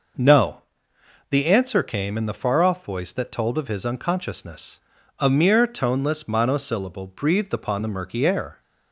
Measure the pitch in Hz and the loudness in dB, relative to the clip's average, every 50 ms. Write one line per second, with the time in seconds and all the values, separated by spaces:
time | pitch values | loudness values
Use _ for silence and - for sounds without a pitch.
0 | _ _ _ - 123 135 147 135 98 80 - - _ _ _ _ _ _ _ _ | _ _ _ 2 6 8 8 8 6 2 -2 -12 _ _ _ _ _ _ _ _
1 | _ _ - _ _ _ 139 139 135 156 185 240 254 - - 185 - - - 104 | _ _ -20 _ _ _ 0 0 4 4 4 4 4 2 0 0 0 0 -4 -4
2 | 98 101 104 113 113 107 101 - - 123 127 156 175 185 175 - - - 95 92 | -2 -2 -2 -2 -4 -4 -4 -2 -2 0 2 2 2 2 0 -2 -6 -6 -6 -6
3 | 90 - - - 120 - - - 113 117 123 156 135 123 107 98 92 120 123 123 | -6 -6 -6 -6 -6 -6 -4 -2 -2 -2 -2 -4 -4 -4 -6 -4 -4 -4 -6 -4
4 | - - 180 180 - - 92 - - 85 80 - - - - _ _ _ _ _ | -4 -4 -4 -2 -4 -8 -10 -10 -10 -12 -14 -14 -16 -16 -18 _ _ _ _ _
5 | _ _ _ - 139 135 135 143 165 185 214 226 240 233 233 - 135 123 127 139 | _ _ _ -2 0 2 4 4 4 4 4 4 2 0 -2 -2 -2 0 0 0
6 | 135 147 156 - - - 110 110 117 123 139 139 - - 120 104 95 92 87 98 | 0 -2 -2 -4 -4 -2 0 2 2 2 0 -2 -2 -2 -4 -4 -4 -6 -8 -10
7 | 95 92 _ - 143 151 180 202 202 - - - - - 101 101 107 110 101 95 | -12 -12 _ -4 0 0 0 0 0 -2 -6 -4 -2 -4 -4 -2 -2 -4 -4 -6
8 | 92 90 - 117 131 170 196 156 82 73 76 _ _ _ _ _ _ _ | -6 -6 -4 0 0 0 0 -2 -6 -8 -12 _ _ _ _ _ _ _